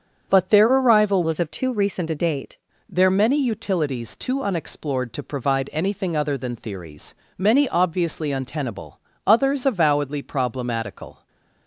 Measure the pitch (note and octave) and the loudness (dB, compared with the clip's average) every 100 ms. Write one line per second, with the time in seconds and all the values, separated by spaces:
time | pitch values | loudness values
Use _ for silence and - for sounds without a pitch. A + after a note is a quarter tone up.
0 | _ _ _ F#3+ - G#3 A3 C4 B3+ G#3+ | _ _ _ 2 4 4 6 4 4 4
1 | G#3 G3 E3 D#3+ D#3+ - B3+ A3 G3+ - | 4 2 0 -2 -4 -2 -2 0 -2 -2
2 | E3 D3+ E3+ C#3+ - - _ _ _ F3 | -4 -2 -2 -2 -8 -20 _ _ _ 2
3 | F#3 F#3+ A3+ D4 B3+ G#3+ - F#3 D3 B2 | 2 4 2 2 0 -2 -2 -2 0 -2
4 | A#2 - - C4+ G#3 F3 - - D#3 C3 | -6 -8 -4 -2 -2 -4 -6 -8 -4 -2
5 | B2 - - C#3 C#3 C3+ C3+ D3+ F#3+ G3+ | -2 -6 -6 -2 0 0 -2 -2 -2 -2
6 | F#3 D#3 D3 C#3 B2 A#2+ A2+ F#2+ E2 D2+ | -2 0 -2 -2 -4 -4 -6 -6 -8 -14
7 | - _ _ - F#3+ C4 C#4+ E3+ F3+ E3+ | -18 _ _ -2 2 2 2 2 0 0
8 | E3+ - D3+ C3+ B2+ D#3 B2+ F#2+ D#2 _ | -2 -2 -4 -2 -4 -4 -4 -6 -10 _
9 | _ _ - A3+ C4+ C#4 C4 F3+ D3+ D3 | _ _ 2 2 2 0 -2 2 2 2
10 | C#3 C#3+ - C#3+ B2+ B2+ B2 A#2 G#2+ - | 0 -6 -4 -2 -2 -2 -2 -2 -4 -8
11 | C#2+ - _ _ _ _ | -14 -14 _ _ _ _